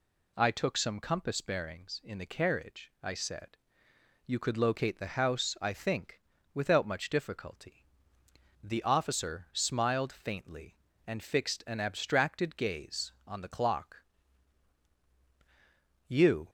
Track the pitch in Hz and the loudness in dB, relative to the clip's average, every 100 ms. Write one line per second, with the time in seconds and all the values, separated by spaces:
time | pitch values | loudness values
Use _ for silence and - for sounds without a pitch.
0 | _ _ _ - 117 - 135 - 120 104 | _ _ _ 2 2 4 0 0 -2 -4
1 | - 170 - - - 95 80 82 92 - | -2 -2 0 -4 -4 -4 -6 -10 -12 -12
2 | - 101 92 - 175 131 - - - _ | -10 -10 -8 0 0 0 -4 -18 -20 _
3 | 95 92 - 87 - _ _ _ _ _ | -8 -4 -6 -8 -12 _ _ _ _ _
4 | _ _ - 123 - 110 117 110 113 - | _ _ -4 -2 0 4 2 4 -2 -2
5 | 95 - 131 127 - - 101 98 - 139 | -6 0 0 2 -4 -2 -4 -2 -2 -2
6 | 78 - _ _ _ 143 143 160 104 95 | -4 -20 _ _ _ -4 4 4 4 -4
7 | - 147 - 98 87 - - _ _ _ | 0 0 0 -10 -10 -16 -20 _ _ _
8 | _ _ _ _ _ _ 101 113 - 143 | _ _ _ _ _ _ -4 -2 4 2
9 | 151 - 85 85 87 - - 123 117 131 | 2 -2 -4 -8 -8 -2 0 2 2 2
10 | 135 - - 98 - 78 - _ _ _ | -2 -6 -6 -6 -8 -14 -14 _ _ _
11 | - 113 - 143 - - - 113 104 - | -8 -8 0 0 2 -6 -4 -2 -2 -2
12 | - 139 143 - 170 - 117 80 - - | 2 4 4 0 -4 0 -2 -2 -8 -8
13 | - _ - 101 92 - 120 80 - - | -8 _ -12 -10 -8 0 2 2 -4 -20
14 | _ _ _ _ _ _ _ _ _ _ | _ _ _ _ _ _ _ _ _ _
15 | _ _ _ _ _ _ _ _ _ _ | _ _ _ _ _ _ _ _ _ _
16 | _ 127 170 82 78 | _ 6 6 6 0